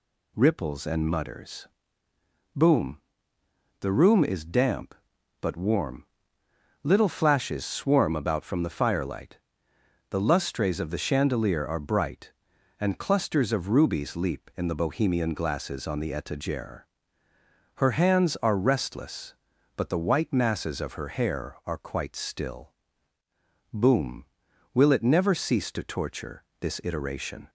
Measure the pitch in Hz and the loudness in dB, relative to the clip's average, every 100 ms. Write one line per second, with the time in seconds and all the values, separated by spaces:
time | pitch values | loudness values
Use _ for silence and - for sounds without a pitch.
0 | _ _ _ - 139 160 80 71 76 80 | _ _ _ 4 4 4 -6 -4 -2 0
1 | 80 82 67 - - - - _ _ _ | 0 0 -4 -10 -14 -18 -18 _ _ _
2 | _ _ _ _ _ 135 170 135 69 71 | _ _ _ _ _ 2 4 4 0 -8
3 | _ _ _ _ _ _ _ _ 98 101 | _ _ _ _ _ _ _ _ 0 6
4 | 185 220 147 90 78 123 131 71 65 - | 6 6 2 -2 0 0 2 -2 -8 -20
5 | _ _ _ _ 87 80 95 107 71 65 | _ _ _ _ -6 -2 0 0 -2 -8
6 | _ _ _ _ _ _ _ _ 143 202 | _ _ _ _ _ _ _ _ 0 2
7 | 208 - 156 139 - 71 - - 135 139 | 2 2 2 2 0 -6 -6 -6 2 4
8 | 87 80 76 78 - 92 85 - 120 90 | 4 0 -2 -4 -2 -4 -4 -2 0 0
9 | 69 53 - - _ _ _ _ _ _ | -4 -8 -14 -20 _ _ _ _ _ _
10 | _ 98 107 180 - - 98 82 82 85 | _ -2 2 2 0 0 0 0 -4 -4
11 | - 135 139 120 110 80 67 80 73 107 | 0 2 2 2 2 0 -2 -4 -2 0
12 | 73 65 - _ _ _ _ _ 101 95 | 0 -6 -20 _ _ _ _ _ -4 -2
13 | - 196 - 156 107 107 87 123 151 80 | 0 0 0 -2 0 -2 2 2 4 0
14 | 71 85 90 71 - - 87 80 82 - | -4 -2 -2 -2 -8 -4 -2 0 -2 0
15 | 104 87 82 78 82 73 - 67 80 76 | 0 2 0 -2 -2 -2 -6 -8 -6 -4
16 | 78 73 - 73 80 71 - 60 _ _ | -4 -6 -6 -8 -4 -6 -8 -16 _ _
17 | _ _ _ _ _ _ _ - 135 110 | _ _ _ _ _ _ _ 0 0 4
18 | 180 185 175 - 113 101 101 139 - - | 4 6 4 2 0 2 2 0 -2 -8
19 | - - - _ _ _ _ - 95 87 | -10 -12 -16 _ _ _ _ -6 -2 0
20 | 85 139 160 131 120 107 82 71 71 - | 2 0 2 2 2 0 -4 -4 -6 -6
21 | 73 - 113 69 60 - - 82 - 90 | -8 -2 -2 -2 -6 -10 -8 -8 -4 -6
22 | 73 - - - 69 60 65 _ _ _ | -4 -8 -10 -6 -6 -8 -18 _ _ _
23 | _ _ _ _ _ _ _ 107 123 113 | _ _ _ _ _ _ _ 2 4 4
24 | 67 60 - _ _ _ _ 123 147 135 | 0 -8 -16 _ _ _ _ 4 4 6
25 | 117 160 190 170 - 117 - - - - | 4 4 2 -2 0 -2 0 -8 -6 -6
26 | 73 - - - _ _ 82 - 90 80 | -6 -6 -12 -14 _ _ -6 -4 -6 -4
27 | 69 69 - - - | -4 -6 -8 -12 -16